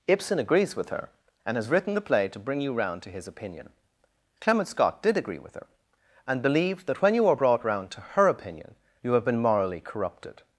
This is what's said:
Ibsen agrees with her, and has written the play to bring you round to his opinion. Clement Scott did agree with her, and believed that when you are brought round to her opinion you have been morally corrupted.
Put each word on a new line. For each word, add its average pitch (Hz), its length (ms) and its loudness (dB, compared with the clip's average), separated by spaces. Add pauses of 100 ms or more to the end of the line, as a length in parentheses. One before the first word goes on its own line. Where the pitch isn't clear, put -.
Ibsen 196 320 2
agrees 156 360 2
with - 140 -6
her, - 200 -8 (360)
and 117 120 -2
has 113 120 -4
written 196 240 0
the 208 80 -2
play 104 280 2
to 104 100 -12
bring 135 220 -4
you 139 120 -4
round 92 280 -4
to 101 80 -16
his 90 180 -12
opinion. 90 420 -14 (720)
Clement 220 260 2
Scott - 340 0
did 202 160 2
agree 101 200 -4
with - 180 -18
her, - 120 -16 (600)
and 131 140 -2
believed 165 440 0
that - 160 -2
when 202 120 6
you 226 140 4
are 151 80 6
brought 127 320 4
round 101 280 -2
to - 100 -14
her - 260 2
opinion 92 480 -4 (280)
you 123 100 0
have 117 120 4
been 120 140 2
morally 98 420 2
corrupted. - 600 -8 (180)